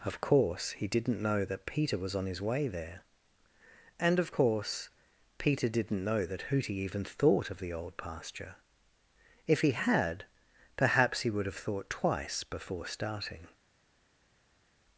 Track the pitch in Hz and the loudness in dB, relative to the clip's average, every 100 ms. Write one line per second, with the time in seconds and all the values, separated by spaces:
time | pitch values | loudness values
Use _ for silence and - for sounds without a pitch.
0 | 101 - - 143 98 90 - - 104 117 | -6 -6 4 6 4 0 -8 -6 0 0
1 | 117 101 107 104 95 95 - - 151 92 | 0 -2 0 0 0 -4 -4 -2 -2 -2
2 | 95 98 95 90 101 131 143 90 80 92 | -2 -2 -2 -4 -2 -2 -2 -4 -8 -12
3 | _ _ _ _ _ _ - - - - | _ _ _ _ _ _ -20 -20 -20 -2
4 | 175 180 165 - 123 110 101 - - _ | 2 2 0 4 4 4 -2 -8 -12 _
5 | _ _ _ _ 151 135 120 113 101 101 | _ _ _ _ 2 2 2 0 0 0
6 | 98 110 87 95 - 139 123 98 95 101 | 2 0 0 -4 0 0 0 -2 -2 -2
7 | 92 - 147 180 - 90 90 82 85 - | -4 2 4 4 0 -6 -4 -4 -6 -10
8 | 87 82 - - 90 - _ _ _ _ | -10 -10 -10 -12 -12 -14 _ _ _ _
9 | _ _ - - - 156 151 120 196 202 | _ _ -20 -12 2 4 4 2 2 2
10 | 87 90 - _ _ _ - - 127 131 | 2 -4 -12 _ _ _ -18 2 4 6
11 | 123 - 120 104 98 - - 98 - - | 4 2 0 0 -2 -4 -4 -4 -6 -2
12 | 175 87 69 - - 85 - 87 - - | 0 0 -4 -8 -6 -8 -6 -6 -6 -4
13 | 107 107 - 82 85 _ _ _ _ _ | -4 -4 -8 -12 -16 _ _ _ _ _
14 | _ _ _ _ _ _ _ _ _ | _ _ _ _ _ _ _ _ _